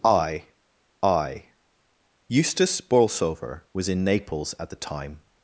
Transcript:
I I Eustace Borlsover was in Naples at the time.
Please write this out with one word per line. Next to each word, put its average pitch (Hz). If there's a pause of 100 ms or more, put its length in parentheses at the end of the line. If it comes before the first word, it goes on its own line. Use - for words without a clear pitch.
I 80 (580)
I 78 (840)
Eustace 160
Borlsover 80 (120)
was 92
in 92
Naples 95
at 82
the -
time. 73 (240)